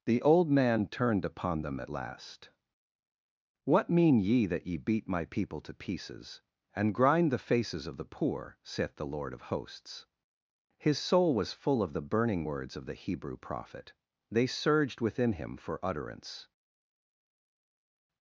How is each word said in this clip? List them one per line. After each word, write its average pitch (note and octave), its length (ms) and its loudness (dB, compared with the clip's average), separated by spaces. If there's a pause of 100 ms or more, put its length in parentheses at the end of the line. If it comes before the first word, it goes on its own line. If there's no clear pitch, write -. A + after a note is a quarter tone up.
The A#2 180 4
old E3 260 6
man B2 380 4
turned A2+ 360 0
upon E2 380 -2
them C#2 180 -6
at B1 120 -8
last.''' B1+ 640 -10 (1120)
What D#3+ 260 2
mean E3 300 6
ye G#2+ 260 2
that E2 180 -2
ye F2 120 -4
beat A2 320 -2
my F2 160 -2
people E2+ 340 -6
to C#2+ 140 -14
pieces - 680 -10 (320)
and G#2 220 0
grind D3 380 4
the A2+ 120 -4
faces G#2+ 400 -2
of C#2 120 -8
the D2 80 -8
poor? - 580 -4
saith - 320 -6
the D2+ 120 -8
Lord C#2 260 -6
of - 180 -14
hosts.'" - 560 -10 (720)
His D3+ 200 2
soul F3+ 360 4
was G2 180 0
full B2+ 300 0
of D2+ 100 -2
the D2+ 140 -4
burning G#2+ 380 0
words C#2 340 -6
of C2+ 80 -10
the C2+ 80 -8
Hebrew C#2+ 460 -6
prophet. - 560 -12 (360)
They A#2 140 2
surged D3+ 560 -2
within A#2 320 0
him C2 240 -8
for - 260 -8
utterance. C#2 640 -8 (1700)